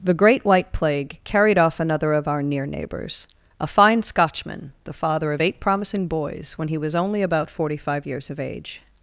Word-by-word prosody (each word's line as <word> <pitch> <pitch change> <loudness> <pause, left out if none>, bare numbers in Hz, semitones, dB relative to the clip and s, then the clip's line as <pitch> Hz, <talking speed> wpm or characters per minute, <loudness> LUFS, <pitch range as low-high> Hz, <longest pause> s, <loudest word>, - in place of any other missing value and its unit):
The 180 -1 +3
great 215 +9 +6
white 190 -3 +4
plague 150 0 -2
carried 210 -2 +4
off 165 0 +3
another 155 -1 0
of 150 0 0
our 145 0 -1
near 140 -1 -2
neighbors, - - -8 0.3
a 155 - -3
fine 215 +7 +6
Scotchman, 170 -4 -1
the 160 -4 -13
father 155 -1 -1
of 150 +2 -1
eight 175 +4 +1
promising 195 -1 -1
boys, 155 -3 -5
when 160 -1 -5
he 160 - -3
was 155 +1 -4
only 200 +4 0
about 165 -5 0
forty 155 -3 -3
five 145 0 -5
years 140 - -6
of 145 - -10
age. 135 - -9
160 Hz, 200 wpm, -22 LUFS, 150-190 Hz, 0.3 s, great